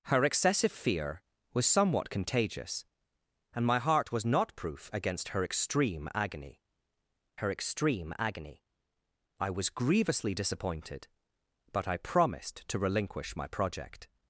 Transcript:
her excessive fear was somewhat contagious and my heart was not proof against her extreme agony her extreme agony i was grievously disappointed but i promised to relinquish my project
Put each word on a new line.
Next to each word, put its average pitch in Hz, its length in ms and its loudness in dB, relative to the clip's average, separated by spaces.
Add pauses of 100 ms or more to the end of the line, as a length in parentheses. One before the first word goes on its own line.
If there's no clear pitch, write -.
her 131 180 4
excessive 185 480 4
fear 78 500 -2 (320)
was 123 120 2
somewhat 190 440 4
contagious - 760 -2 (680)
and 120 120 0
my 120 140 4
heart 147 320 2
was 110 140 0
not 147 300 2
proof - 360 -6
against 92 380 -4
her 95 140 0
extreme 92 720 0
agony 82 480 -6 (760)
her 101 140 0
extreme 95 680 -2
agony 82 460 -6 (760)
i 98 100 0
was 92 200 0
grievously 135 640 2
disappointed 85 760 -4 (640)
but 98 160 -2
i 90 100 0
promised - 680 0
to 110 100 -4
relinquish 95 580 0
my 71 120 -4
project - 600 -6 (220)